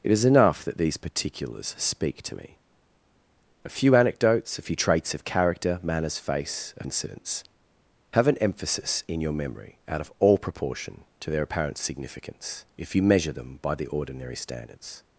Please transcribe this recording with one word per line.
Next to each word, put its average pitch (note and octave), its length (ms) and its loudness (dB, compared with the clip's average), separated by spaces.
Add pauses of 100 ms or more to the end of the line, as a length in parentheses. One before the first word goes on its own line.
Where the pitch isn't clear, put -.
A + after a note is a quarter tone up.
It - 80 2
is G#2+ 140 4
enough B2 400 6
that - 140 -6
these E2 180 0
particulars - 800 -8
speak - 460 -4
to - 120 -10
me. G1+ 220 -16 (1040)
A B2 60 -14
few C3+ 260 6
anecdotes, A#2 640 4
a - 60 -12
few E2+ 120 -4
traits - 380 2
of - 120 -8
character, F2+ 580 0
manners, E2 340 -4
face, - 640 -6
a - 40 -10
incidents, - 640 -8 (680)
have B2 160 6
an C#3+ 80 2
emphasis - 720 -2
in E2 100 -4
your D#2 140 -2
memory B1+ 460 -8 (100)
out D#2 100 -2
of D2+ 200 -10
all G2 180 8
proportion - 680 -8 (160)
to - 100 -8
their D2+ 140 0
apparent D2+ 340 -4
significance - 880 -10 (120)
if - 180 -10
you F#2+ 80 6
measure F2+ 300 4
them B1+ 280 -12
by D2 140 -2
the C#2 120 -6
ordinary C2 500 -6
standards. - 680 -14 (140)